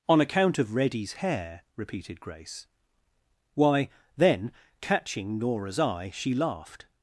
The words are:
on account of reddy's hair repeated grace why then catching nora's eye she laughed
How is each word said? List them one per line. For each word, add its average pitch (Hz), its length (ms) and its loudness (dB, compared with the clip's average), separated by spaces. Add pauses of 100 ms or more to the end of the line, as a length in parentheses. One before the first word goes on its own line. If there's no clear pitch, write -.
on 160 100 8
account 180 400 4
of 107 160 -2
reddy's 123 380 0
hair 92 500 -6 (120)
repeated 98 440 -10
grace - 480 -16 (840)
why 143 360 2 (280)
then 127 340 4 (300)
catching 110 560 -2
nora's 107 420 -2
eye 95 320 -2
she - 220 -4
laughed 123 520 -4 (180)